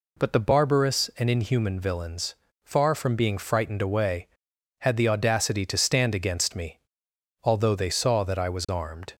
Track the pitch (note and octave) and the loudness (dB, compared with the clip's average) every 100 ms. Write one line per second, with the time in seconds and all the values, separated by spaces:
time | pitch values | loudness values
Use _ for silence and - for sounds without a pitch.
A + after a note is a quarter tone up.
0 | _ _ - B2+ G#2+ C#3 D3 C#3+ C3+ C3 | _ _ 0 0 4 4 4 2 2 0
1 | - - A#2+ B2 G#2+ B2 G#2+ F#2 F#2+ F2 | -4 -2 0 0 2 0 0 -2 -4 -4
2 | E2+ E2+ - - _ _ _ D3 D3 D3+ | -6 -8 -8 -10 _ _ _ 0 0 0
3 | C3 A#2 A2 G2 - A2 A2+ G2+ G2 G#2 | 0 2 0 0 0 0 0 -2 0 0
4 | G#2 F2 - _ _ _ _ _ C3 A#2 | 0 -2 -8 _ _ _ _ _ -2 2
5 | A#2 G#2+ A2+ A2+ - G#2 F#2+ F#2+ - C3+ | 2 2 2 0 0 -2 -2 -2 0 2
6 | B2 G2+ F#2+ F2 - F#2 D#2+ - _ _ | 2 0 -2 -2 -2 -4 -10 -12 _ _
7 | _ _ _ _ - A2 A2 G2 F#2 - | _ _ _ _ 0 2 2 2 0 0
8 | C3 A2+ F#2+ F#2 F2+ F2+ F2 F2+ D#2 E2 | 0 0 0 -2 -2 -4 -4 -4 -4 -10
9 | F#2 | -14